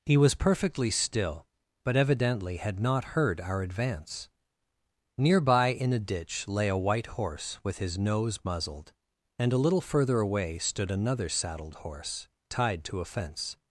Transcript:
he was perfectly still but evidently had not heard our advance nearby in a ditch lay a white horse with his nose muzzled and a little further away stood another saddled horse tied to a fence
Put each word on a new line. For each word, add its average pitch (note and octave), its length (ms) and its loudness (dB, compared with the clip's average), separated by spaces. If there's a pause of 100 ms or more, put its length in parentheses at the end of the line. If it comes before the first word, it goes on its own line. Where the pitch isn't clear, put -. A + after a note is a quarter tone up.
he C#3+ 120 6
was C#3+ 180 8
perfectly E3+ 560 0
still E2+ 540 -2 (380)
but B2+ 140 2
evidently B2 600 2
had F#2+ 220 -4
not B2+ 360 0
heard G#2+ 260 2
our F#2 200 -2
advance F#2 680 -6 (880)
nearby C3 500 4
in B2+ 260 0
a B2 60 2
ditch F#2+ 480 -6
lay G#2 200 2
a F#2+ 100 2
white G2+ 300 0
horse - 560 -6
with G2 160 -4
his F2+ 180 -4
nose G#2+ 460 0
muzzled E2+ 500 -6 (460)
and A#2+ 140 2
a B2+ 40 2
little E3 240 4
further C3 380 2
away G2 400 0
stood - 320 -2
another G#2 380 0
saddled D#2 460 -6
horse - 520 -12 (220)
tied G#2 340 -2
to - 160 -6
a F2 60 -4
fence - 520 -8 (120)